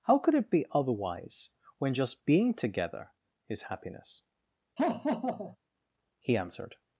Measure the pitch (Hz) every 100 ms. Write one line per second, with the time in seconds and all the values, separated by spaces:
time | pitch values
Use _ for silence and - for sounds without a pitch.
0 | - 285 330 302 214 170 127 147 131 107
1 | 95 85 - - - _ - _ 139 127
2 | 131 - - 160 240 220 117 95 85 -
3 | - _ _ _ _ 107 - 95 92 -
4 | - - _ _ _ _ _ - 311 -
5 | 202 226 - - - - _ _ _ _
6 | _ _ - 113 90 - - - _